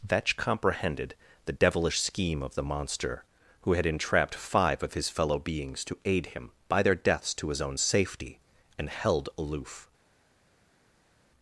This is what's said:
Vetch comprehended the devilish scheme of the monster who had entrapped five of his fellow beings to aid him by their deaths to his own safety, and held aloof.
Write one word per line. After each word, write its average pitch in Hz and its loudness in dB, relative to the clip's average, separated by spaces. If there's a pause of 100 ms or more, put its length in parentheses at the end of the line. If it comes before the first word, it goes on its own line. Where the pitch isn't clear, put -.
Vetch - 0
comprehended 87 0 (320)
the 80 -4
devilish 85 4
scheme 82 -2
of 67 -8
the 71 -2
monster - -4 (360)
who 92 2
had 85 2
entrapped 78 2
five 90 2
of 78 -6
his - -4
fellow 76 0
beings 71 -6
to - -8
aid 92 0
him - -12 (180)
by 95 4
their 98 6
deaths - 2
to - -4
his 71 -2
own 69 -2
safety, - 0 (360)
and 73 -4
held 76 0
aloof. 73 -6 (1500)